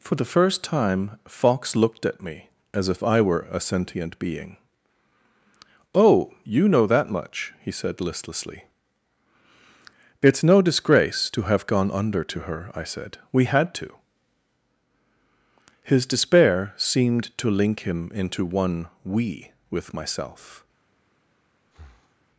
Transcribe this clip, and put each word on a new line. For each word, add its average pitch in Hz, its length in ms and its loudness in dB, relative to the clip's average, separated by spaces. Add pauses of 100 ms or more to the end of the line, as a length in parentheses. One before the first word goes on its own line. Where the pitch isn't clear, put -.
For - 140 -4
the 131 100 -2
first 185 380 0
time 101 600 -2
Fox - 500 0
looked 113 300 2
at - 160 -4
me 82 280 -12 (240)
as 95 160 0
if 92 140 -2
I 113 180 4
were 90 200 2 (100)
a 90 80 -6
sentient 87 580 -6
being. 82 400 -8 (1400)
"Oh, 175 400 4 (100)
you 131 240 2
know 131 200 4
that 120 240 2
much," - 500 -8
he - 100 -8
said - 300 -8
listlessly. - 640 -8 (1600)
"It's 139 200 6
no 180 160 8
disgrace 151 680 2
to - 140 -4
have 101 300 0
gone 98 180 0
under 101 320 -2
to - 180 -10
her," 82 320 -10
I 82 100 -10
said; - 360 -12 (120)
"we 131 140 2
had 147 300 0
to." - 180 -12 (1900)
His 131 240 2
despair 107 680 2
seemed 120 600 -2
to 117 140 -2
link 104 300 0
him 85 300 -6
into 92 460 -4
one 87 320 -2 (160)
"we" 98 460 -4 (180)
with - 240 -8
myself. - 720 -12 (1700)